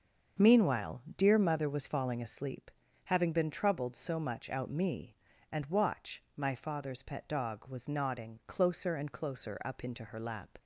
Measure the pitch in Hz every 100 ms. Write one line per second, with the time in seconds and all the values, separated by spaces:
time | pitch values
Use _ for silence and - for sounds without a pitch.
0 | _ _ _ - 208 240 170 117 87 120
1 | 139 - 196 214 185 156 151 143 - 143
2 | 127 120 117 - 139 - - _ _ _
3 | - 180 170 160 160 - 208 165 123 -
4 | - 160 147 117 - 135 131 147 185 107
5 | 110 _ _ _ _ 151 139 190 180 -
6 | - - _ - 139 127 - 147 139 127
7 | - 139 - 151 117 107 131 127 - 147
8 | 139 120 113 110 - - 180 170 185 156
9 | 143 - 151 131 - 98 123 - 127 117
10 | 113 110 113 107 - -